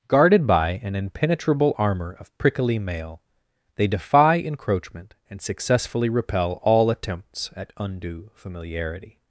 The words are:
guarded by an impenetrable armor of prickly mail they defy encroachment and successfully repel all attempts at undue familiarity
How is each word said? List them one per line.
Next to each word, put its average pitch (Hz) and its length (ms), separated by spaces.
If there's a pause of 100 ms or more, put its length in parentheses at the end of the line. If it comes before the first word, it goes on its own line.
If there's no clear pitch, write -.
guarded 165 380
by 85 380
an 101 120
impenetrable 147 800
armor 92 420
of - 180
prickly 123 420
mail 82 420 (540)
they 104 120
defy 147 500
encroachment 104 800 (140)
and 101 120
successfully 120 680
repel 95 520
all 113 280
attempts - 680
at 90 220
undue 90 580
familiarity 85 840 (120)